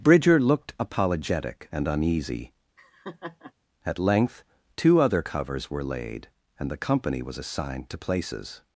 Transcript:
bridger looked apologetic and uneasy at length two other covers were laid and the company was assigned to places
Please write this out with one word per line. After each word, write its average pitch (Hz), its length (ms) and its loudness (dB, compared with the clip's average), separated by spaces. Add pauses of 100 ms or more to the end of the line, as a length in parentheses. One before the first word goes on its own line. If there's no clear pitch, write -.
bridger 165 380 8
looked 131 400 0
apologetic 85 920 -2
and 76 160 -2
uneasy 76 640 -2 (1300)
at 78 140 -6
length 104 460 0 (320)
two 165 260 4
other 98 220 2
covers 69 500 -6
were 71 140 -4
laid 60 420 -8 (320)
and 71 100 -6
the 69 80 -6
company 69 460 -2
was 64 160 -10
assigned 69 520 -8
to - 60 -10
places 82 640 -6 (160)